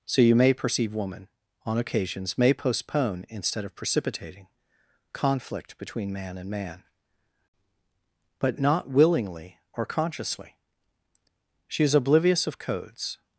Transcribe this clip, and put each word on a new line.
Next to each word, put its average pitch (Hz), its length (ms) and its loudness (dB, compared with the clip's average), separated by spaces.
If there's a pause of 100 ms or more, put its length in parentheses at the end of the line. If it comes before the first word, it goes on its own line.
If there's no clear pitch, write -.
So, - 160 2
you 117 140 8
may 127 180 6
perceive 117 400 -2
woman, 95 360 -6 (360)
on 113 120 0
occasions, 95 600 -4
may 127 160 6
postpone 120 760 -2
instead 107 360 -6
of 95 100 -12
precipitating 98 720 -6 (680)
conflict 135 640 -4
between 101 360 -6
man 95 240 -8
and 95 120 -10
man. 95 340 -8 (1600)
But 127 200 0
not 143 300 2
willingly 117 720 2 (140)
or 117 120 -2
consciously. - 720 -6 (1120)
She - 160 0
is 139 100 2
oblivious 160 540 4
of 147 100 -8
codes. - 640 -8 (180)